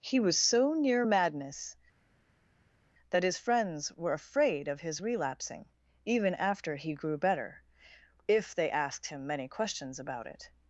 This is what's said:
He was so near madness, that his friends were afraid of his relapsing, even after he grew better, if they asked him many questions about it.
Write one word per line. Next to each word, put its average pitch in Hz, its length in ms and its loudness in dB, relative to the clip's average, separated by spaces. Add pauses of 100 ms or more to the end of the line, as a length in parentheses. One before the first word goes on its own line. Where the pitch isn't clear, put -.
He 262 160 2
was 185 180 4
so 262 360 4
near 254 320 2
madness, 170 720 0 (1400)
that 180 120 4
his 180 140 2
friends 202 580 0
were 165 180 -2
afraid 160 540 0
of 143 140 -4
his 160 240 -6
relapsing, 165 640 -4 (400)
even 208 300 2
after 185 420 -2
he 156 180 -6
grew 156 220 -2
better, 151 460 0 (640)
if 208 260 2
they 165 160 0
asked 143 360 -2
him 139 200 -10
many 139 220 -4
questions 135 500 -6
about 123 280 -8
it. - 240 -16 (180)